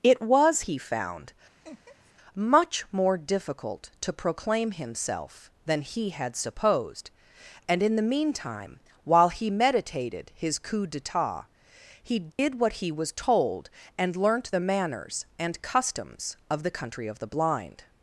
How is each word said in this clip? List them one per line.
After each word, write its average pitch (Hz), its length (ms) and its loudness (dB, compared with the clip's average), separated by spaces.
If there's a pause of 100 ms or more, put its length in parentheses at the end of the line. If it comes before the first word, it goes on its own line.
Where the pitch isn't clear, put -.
It 247 160 8
was, 285 420 6
he 147 200 -4
found, 87 540 -6 (1000)
much 254 580 2
more 190 240 4
difficult 151 720 -4 (120)
to 180 100 -2
proclaim 220 600 -2
himself 117 800 -8 (140)
than 156 160 0
he 208 280 -4
had 135 260 -6
supposed, 127 760 -2 (580)
and 175 120 2
in 214 140 2
the 220 80 2
meantime, 226 800 -2 (240)
while 170 240 8
he 220 200 -4
meditated 202 840 0
his 160 240 -4
coup 208 280 -4
d'etat, 147 600 -4 (560)
he 233 160 -2
did 262 400 -2
what 226 140 4
he 175 180 -4
was 151 220 -4
told 120 580 2 (260)
and 180 200 -2
learnt 220 360 0
the 180 100 0
manners 180 680 -4 (120)
and 170 220 -6
customs - 760 -4 (120)
of 151 120 -2
the 175 120 -4
Country 117 340 -8
of 107 100 -8
the 113 100 -8
Blind. 139 560 -2 (200)